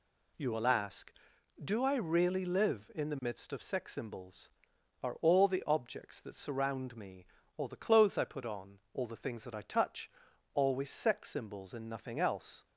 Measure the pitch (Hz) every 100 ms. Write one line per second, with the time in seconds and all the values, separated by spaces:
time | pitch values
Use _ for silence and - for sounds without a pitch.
0 | _ _ _ - 135 110 120 117 101 -
1 | - - _ _ _ - 147 214 262 277
2 | 165 170 175 185 180 180 208 113 - 170
3 | 147 143 123 117 - 131 - 185 - -
4 | 113 98 92 - - _ _ _ _ _
5 | 127 - 160 185 196 180 - 151 120 -
6 | - - - - - 135 135 135 131 113
7 | 98 92 - _ _ - 131 - - 220
8 | 214 - 131 143 117 104 98 101 _ -
9 | 117 113 143 117 - 107 - 233 - -
10 | - _ - _ _ - 139 131 139 -
11 | 226 - - 143 107 101 95 117 113 113
12 | - 123 170 98 - - _